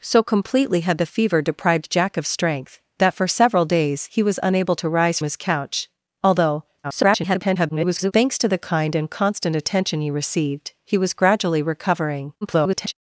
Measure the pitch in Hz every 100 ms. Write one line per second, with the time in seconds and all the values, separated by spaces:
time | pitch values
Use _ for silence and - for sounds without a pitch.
0 | - 226 220 208 - 262 277 175 170 160
1 | 165 - 220 165 151 151 175 165 - 180
2 | 190 - 147 - 170 143 131 - _ _
3 | 190 - 185 - 233 190 160 170 147 143
4 | - - 208 190 185 185 185 175 165 165
5 | 170 165 147 - - 156 135 - - _
6 | _ _ 196 180 160 151 - _ 143 -
7 | 196 214 196 190 202 185 160 156 175 175
8 | 190 220 262 - 208 185 - 165 156 156
9 | 156 - 202 208 175 156 - 190 190 160
10 | 151 147 - 175 147 143 - _ _ 196
11 | 185 - 185 208 180 160 151 156 - 170
12 | 156 143 139 _ 208 165 151 190 - -